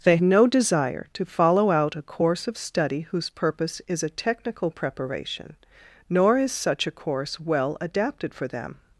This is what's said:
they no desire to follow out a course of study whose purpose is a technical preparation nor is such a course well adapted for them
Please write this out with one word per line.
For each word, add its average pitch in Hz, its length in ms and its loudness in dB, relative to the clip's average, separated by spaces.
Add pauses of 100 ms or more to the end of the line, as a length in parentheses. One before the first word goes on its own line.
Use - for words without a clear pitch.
they 170 160 6
no 190 280 6
desire 185 640 0
to 185 120 -4
follow 185 440 4
out 151 260 2
a 151 60 -10
course - 460 -2
of 226 100 -8
study 147 440 -4
whose 165 280 -6
purpose - 580 -4
is 175 140 -4
a 156 80 -4
technical 226 640 -4
preparation - 840 -8 (540)
nor 196 300 4
is 269 120 0
such - 360 -2
a 151 40 -6
course 139 480 -6
well 151 400 -2
adapted 185 540 -4
for 135 140 -6
them 131 320 -10 (200)